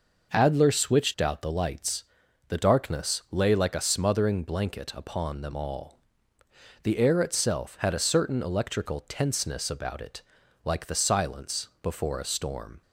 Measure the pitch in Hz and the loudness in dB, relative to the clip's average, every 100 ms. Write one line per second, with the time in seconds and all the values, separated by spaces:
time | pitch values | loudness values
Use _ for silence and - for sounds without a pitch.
0 | _ _ _ 110 139 147 147 - - 147 | _ _ _ 4 4 6 4 4 4 4
1 | - - 76 73 78 82 85 67 - - | 2 0 -2 0 -2 0 -2 -2 -6 -6
2 | _ _ _ _ _ 87 98 131 - 76 | _ _ _ _ _ 2 4 4 2 -6
3 | - - _ 87 98 104 92 82 - - | -4 -6 _ 2 4 4 2 0 -2 0
4 | 95 107 107 101 80 85 101 - - - | 2 2 2 0 -2 -2 -4 -6 -12 -12
5 | - - 80 71 73 73 71 69 - _ | -8 -6 -4 -6 -8 -6 -6 -8 -10 _
6 | _ _ _ _ _ _ - - 107 107 | _ _ _ _ _ _ -20 -6 -2 4
7 | 123 170 170 - - 85 - - 101 85 | 4 4 2 0 0 0 -4 -2 0 0
8 | - 165 - 127 80 92 - - - 73 | 2 2 2 -2 0 -2 -2 -4 -4 -8
9 | _ - 143 - - 67 - 71 65 - | _ -2 0 0 -4 -4 -6 -4 -6 -8
10 | - - _ _ _ _ 82 82 - 82 | -12 -14 _ _ _ _ -2 -2 -2 -2
11 | - 101 78 71 71 - - _ 85 - | 2 2 0 -6 -8 -8 -8 _ -6 -2
12 | 78 67 69 - 71 67 55 60 _ | -4 -4 -4 -4 -4 -6 -10 -18 _